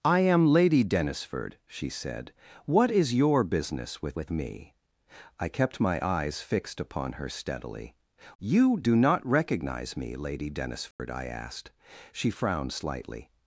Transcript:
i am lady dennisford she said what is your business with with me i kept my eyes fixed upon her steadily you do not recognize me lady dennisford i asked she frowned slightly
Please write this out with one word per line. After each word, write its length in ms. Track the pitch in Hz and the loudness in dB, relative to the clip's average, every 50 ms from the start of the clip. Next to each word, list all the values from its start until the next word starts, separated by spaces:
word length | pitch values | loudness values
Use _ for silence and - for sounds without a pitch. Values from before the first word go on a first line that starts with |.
| - | 4
i 180 | 151 175 185 | 4 4 6
am 260 | 185 185 180 170 165 | 6 6 6 6 8
lady 360 | 151 147 170 180 175 156 135 113 | 8 8 6 6 6 6 4 4
dennisford 720 | 90 101 87 78 71 67 - - - - 64 55 50 - _ _ | 4 2 2 2 0 -2 -6 -8 -8 -8 -8 -8 -8 -12 _ _
she 200 | _ - - 73 65 | _ -10 -8 -6 -6
said 440 | - - - 67 58 58 64 - _ _ - - - - _ | -6 -6 -8 -8 -8 -8 -10 -14 _ _ -20 -20 -20 -14 _
what 240 | - 147 202 247 233 | 2 4 4 4 6
is 240 | 233 202 160 120 120 | 4 2 2 4 4
your 300 | 123 143 151 147 135 107 | 4 4 6 4 4 2
business 580 | 80 90 80 73 - 78 64 60 - - - | 2 0 0 0 -2 -6 -6 -6 -8 -10 -8
with 160 | - 73 67 | -8 -6 -6
with 140 | 80 80 - | -6 -6 -4
me 460 | 85 78 71 55 50 - - - _ _ _ _ _ _ _ _ - - - - _ - | -4 -4 -4 -6 -10 -12 -16 -20 _ _ _ _ _ _ _ _ -20 -20 -20 -20 _ -6
i 100 | 92 85 | -6 -4
kept 320 | - - 131 131 - - | 0 0 -2 -2 0 0
my 180 | 117 92 87 71 - | 0 0 0 0 -2
eyes 360 | 92 92 80 76 76 73 - | -2 -2 -2 -2 -4 -6 -8
fixed 380 | - - 113 95 - - - - | -6 -2 -2 -2 -2 -6 -10 -10
upon 340 | - _ - 73 67 65 | -10 _ -6 -6 -6 -6
her 160 | 62 - 73 64 | -6 -8 -10 -10
steadily 680 | - - - - 67 62 - 60 53 55 55 57 _ _ _ _ _ _ - - - _ | -10 -10 -8 -8 -8 -8 -8 -12 -12 -12 -14 -16 _ _ _ _ _ _ -20 -20 -18 _
you 400 | 90 104 151 226 262 262 247 180 | -4 0 4 4 4 4 2 2
do 160 | - 120 117 | 2 4 4
not 300 | 113 123 120 113 - - | 6 6 4 2 0 0
recognize 720 | 127 127 151 156 - 135 87 69 67 64 60 62 - - | 0 0 0 2 0 -4 -4 -2 -4 -6 -6 -8 -8 -8
me 180 | 76 65 58 62 | -8 -8 -8 -8
lady 360 | 65 73 71 71 67 73 76 | -8 -6 -6 -6 -6 -6 -6
dennisford 600 | 71 71 65 62 60 - - - _ - 64 62 | -6 -6 -6 -6 -8 -10 -12 -14 _ -12 -10 -8
i 140 | 62 64 65 | -8 -8 -8
asked 460 | 62 58 57 58 58 - - - - _ _ _ - - - - - | -8 -8 -10 -10 -12 -14 -16 -18 -18 _ _ _ -20 -20 -20 -20 -18
she 180 | _ - - 117 | _ -4 -4 -4
frowned 420 | 98 - - 104 90 78 67 64 | -2 -2 -2 -2 -2 -2 -4 -6
slightly 600 | - - - 78 67 62 - - 55 57 - _ _ _ _ | -8 -6 -6 -6 -6 -8 -10 -12 -14 -14 -14 _ _ _ _